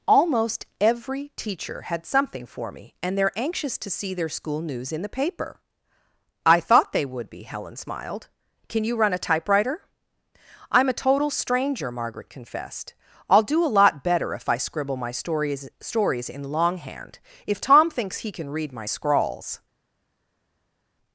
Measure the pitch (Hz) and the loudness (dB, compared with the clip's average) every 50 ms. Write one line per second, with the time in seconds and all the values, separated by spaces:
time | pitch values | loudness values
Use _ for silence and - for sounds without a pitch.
0 | _ - 220 269 330 349 277 226 226 226 - - - _ _ _ 202 220 240 240 | _ 6 6 6 6 4 2 2 2 0 -4 -8 -12 _ _ _ 2 2 2 2
1 | 226 - 262 277 285 285 _ - - 220 190 - - - - - - - 175 170 | -4 -6 -6 -6 -6 -8 _ -8 -6 -6 -6 -6 -6 -8 -8 -10 -6 -6 -6 -6
2 | 170 - - 269 285 - - 127 123 - - - 120 104 76 67 104 123 _ _ | -4 0 2 2 2 2 -6 -12 -12 -10 -8 -8 -8 -8 -8 -12 -16 -18 _ _
3 | - 180 196 196 196 196 _ 208 247 320 349 - - 269 - - - 202 - - | -6 -4 0 0 0 0 _ -2 -4 -4 -4 -4 -6 -6 -6 -6 -8 -8 -8 -6
4 | 208 190 185 175 165 156 - - - 160 147 156 170 160 131 120 131 135 160 160 | -6 -6 -4 -2 -4 -4 -4 -6 -4 -4 -4 -4 -4 -4 -6 -6 -6 -6 -6 -6
5 | 185 208 - 254 277 339 359 - - - - _ _ _ _ _ _ _ _ _ | -6 -6 -4 -2 -4 -4 -2 -6 -8 -8 -8 _ _ _ _ _ _ _ _ _
6 | _ _ _ _ _ _ _ _ _ 160 165 175 - - 226 262 370 - - 180 | _ _ _ _ _ _ _ _ _ 4 4 4 4 6 6 6 6 4 -2 -2
7 | 143 131 127 127 110 - - 90 107 - 120 107 101 - 117 - - - 95 62 | -2 -2 -4 -8 -8 -8 -12 -16 -12 -8 -8 -8 -8 -8 -12 -12 -8 -8 -8 -6
8 | 64 85 185 220 - _ _ _ _ _ _ _ _ _ - 220 214 226 240 220 | -6 -8 -8 -8 -10 _ _ _ _ _ _ _ _ _ -4 -2 -2 -2 0 2
9 | 220 202 185 180 - - 165 160 - - 202 202 214 247 302 392 _ _ _ _ | 2 2 2 -2 0 0 0 0 4 4 4 4 4 2 -4 -6 _ _ _ _
10 | _ _ _ _ _ _ _ _ _ - - - - _ - 247 269 269 240 - | _ _ _ _ _ _ _ _ _ -20 -20 -20 -8 _ 2 4 4 4 0 0
11 | - 262 269 277 294 294 - - - - 254 247 262 285 277 202 151 123 120 120 | 2 2 4 4 2 0 -2 -4 -2 -2 0 0 0 -2 -2 -2 -4 -6 -4 -4
12 | 117 117 107 110 - _ - 139 120 - - - - - - - - - _ _ | -6 -6 -6 -10 -14 _ -14 -16 -12 -8 -8 -8 -8 -8 -12 -14 -14 -16 _ _
13 | _ _ - - - - 185 220 214 - 294 330 349 285 220 294 302 - - 143 | _ _ -20 -20 0 4 4 4 6 4 2 2 2 4 6 6 6 6 4 2
14 | _ 180 175 165 131 90 85 117 - - 120 131 - - - 156 143 139 135 131 | _ 2 2 2 2 -2 -4 -4 0 0 0 0 -2 -4 -4 -4 -2 -2 -2 -4
15 | 127 120 123 - - - 160 151 151 147 139 135 143 131 _ _ - - - 226 | -4 -6 -6 -6 -4 -2 -2 0 0 -2 -2 -4 -8 -14 _ _ -14 -4 -2 0
16 | 208 175 135 120 120 - - 139 139 139 147 156 170 175 185 175 139 123 78 64 | 2 2 0 -2 -4 -6 -8 -8 -6 -4 0 2 2 2 0 -2 -10 -12 -12 -12
17 | 55 50 - - _ - - - _ - 202 - - - 277 302 320 339 - - | -14 -16 -18 -20 _ -20 -20 -14 _ -4 -4 -4 4 8 8 8 8 6 0 -4
18 | 208 190 - - - 220 - - 151 139 143 160 156 143 131 117 107 107 - - | -4 -4 -6 -6 -8 -8 -6 -6 -8 -6 -4 -6 -6 -6 -6 -8 -8 -8 -8 -4
19 | - 147 147 131 95 67 60 - - - - - _ _ _ _ _ _ _ _ | 2 2 4 4 4 0 -4 -8 -10 -12 -12 -14 _ _ _ _ _ _ _ _
20 | _ _ _ _ _ _ _ _ _ _ _ _ _ _ _ _ _ _ _ _ | _ _ _ _ _ _ _ _ _ _ _ _ _ _ _ _ _ _ _ _
21 | _ _ | _ _